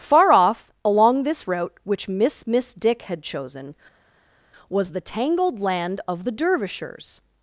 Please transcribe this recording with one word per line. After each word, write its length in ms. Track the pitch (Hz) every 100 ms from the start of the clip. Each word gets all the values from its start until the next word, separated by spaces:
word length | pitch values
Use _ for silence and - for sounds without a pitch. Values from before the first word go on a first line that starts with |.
Far 300 | - 302 381
off, 400 | 226 180 226 _ _
along 400 | 208 208 220 269
this 240 | 277 320 -
route 260 | 175 175 _
which 240 | - 202 -
Miss 400 | 190 247 - -
Miss 260 | 233 247
Dick 300 | - 220 233
had 180 | - 170
chosen, 540 | - 147 131 135 139 156 _ _ _ _ _ _ _ _ _
was 260 | 190 185
the 60 | 165
tangled 600 | - 214 277 339 370 226
land 420 | 196 180 175 196 -
of 180 | 175
the 80 | 185
Dervishers. 880 | 220 339 349 190 - 151 - - - _ _